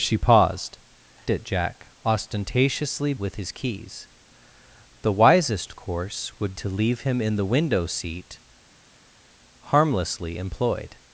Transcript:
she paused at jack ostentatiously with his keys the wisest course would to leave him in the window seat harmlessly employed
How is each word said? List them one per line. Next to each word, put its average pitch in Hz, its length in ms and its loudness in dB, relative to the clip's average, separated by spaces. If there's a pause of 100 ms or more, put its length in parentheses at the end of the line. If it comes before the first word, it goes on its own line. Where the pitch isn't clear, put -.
she - 160 0
paused 92 600 4 (500)
at 107 140 0
jack 87 420 -4 (180)
ostentatiously 127 1080 -2
with 101 220 -4
his 98 160 -8
keys - 560 -8 (960)
the 107 100 0
wisest 117 640 4
course - 640 -8
would 98 140 -2
to - 140 -8
leave 107 340 0
him 123 200 0
in 107 160 0
the 101 80 0
window 117 400 2
seat - 540 -8 (1200)
harmlessly 104 760 0
employed 95 600 -4 (180)